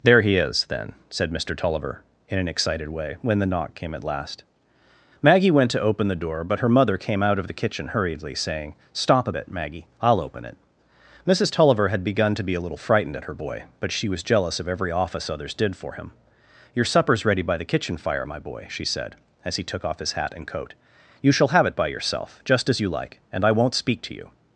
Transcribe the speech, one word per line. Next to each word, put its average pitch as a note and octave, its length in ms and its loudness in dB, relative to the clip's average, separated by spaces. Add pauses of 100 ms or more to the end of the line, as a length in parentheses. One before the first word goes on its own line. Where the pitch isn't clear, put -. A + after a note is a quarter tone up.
"There A#2+ 180 8
he G2+ 160 4
is, D2 280 0
then," A1 280 -8 (160)
said E2 220 -2
Mister E2 220 -4
Tulliver, D#2 480 -4 (260)
in G2 120 -2
an F2+ 80 0
excited D#2+ 420 -4
way, D#2 320 -6
when G#2+ 180 2
the G2+ 60 2
knock F2 300 -2
came E2 180 -8
at C2 100 -10
last. C#2+ 400 -8 (800)
Maggie F#3 300 6
went C3+ 200 6
to - 100 -2
open G#2+ 260 2
the F#2+ 80 0
door, D#2+ 280 -4
but G2+ 160 -2
her B2 100 2
mother A#2 280 4
came G2+ 240 -2
out G2+ 160 2
of F#2 80 -4
the - 80 -10
kitchen - 360 -6
hurriedly, D#2+ 440 -4
saying, D2+ 400 -6 (200)
"Stop B2+ 340 2
a G#2 40 -2
bit, - 220 -6
Maggie; D#2+ 360 -8 (140)
I'll A#2 200 4
open B1+ 240 -10
it." A#1+ 120 -14 (720)
Missus F#3 240 2
Tulliver A#2 380 6
had G2 160 -2
begun G#2 320 0
to G#2+ 80 -4
be F2+ 100 -2
a F2 60 -2
little E2+ 160 -6
frightened E2 400 0
at B1+ 80 -10
her D2+ 100 -10
boy, C2+ 300 -8 (160)
but - 120 -4
she - 160 -4
was F#2 160 -4
jealous F#2+ 360 2
of E2+ 100 -6
every F2+ 220 -2
office E2+ 400 -4
others D2 240 -8
did G#2+ 200 0
for - 180 -12
him. D#2 180 -14 (640)
"Your B2 100 2
supper's D3+ 400 2
ready G2 160 4
by E2+ 160 -2
the E2+ 80 -6
kitchen - 320 -2
fire, C#2 300 -4
my D2+ 120 -10
boy," A#1+ 300 -12
she - 160 -10
said, - 300 -6 (280)
as F2+ 140 -4
he F#2+ 60 -4
took F2 200 -8
off D#2+ 160 -4
his D2+ 140 -6
hat D2+ 220 -4
and D#2 120 -12
coat. C2 280 -8 (480)
"You C#3 80 6
shall C#3 180 4
have D#3+ 160 4
it F2 100 0
by E2 120 0
yourself, - 580 -6
just C3 240 2
as B2 100 2
you G2+ 120 0
like, B1+ 280 -8 (140)
and G2+ 100 0
I G#2+ 80 6
won't A#2 240 2
speak - 280 -2
to - 120 -12
you." - 140 -14 (260)